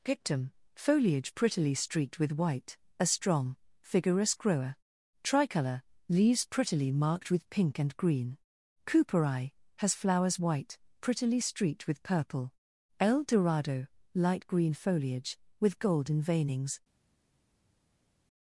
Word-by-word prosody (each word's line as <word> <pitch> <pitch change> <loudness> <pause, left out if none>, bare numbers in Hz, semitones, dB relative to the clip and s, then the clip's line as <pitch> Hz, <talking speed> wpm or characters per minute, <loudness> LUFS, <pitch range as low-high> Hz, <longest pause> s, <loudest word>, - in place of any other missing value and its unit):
Pictum, 155 - -2 0.2
foliage 215 - +2
prettily 170 -11 +2
streaked 140 0 -2
with 155 -2 0
white, 155 -4 -2 0.2
a 180 - +3
strong, 155 - +2 0.3
vigorous 190 +3 +3
grower; 135 -10 -1 0.5
Tricolor, 165 - +1 0.3
leaves 215 +7 +5
prettily 170 - 0
marked 155 +5 0
with 180 -2 0
pink 175 -10 +1
and 145 -2 -2
green; 140 -7 -1 0.5
Cooperi, 150 - +2 0.2
has 200 -3 +2
flowers 185 -2 +1
white, 165 -5 -2 0.2
prettily 245 0 +1
streaked 200 -9 -1
with 155 -2 -3
purple; 140 -7 -3 0.5
El 240 +10 +4
Dorado, 155 - +1 0.3
light 180 0 +1
green 170 -5 +2
foliage, 140 -6 -2 0.2
with 210 -4 +2
golden 155 -7 +1
veinings. 140 -4 -1
165 Hz, 110 wpm, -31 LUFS, 140-195 Hz, 0.5 s, leaves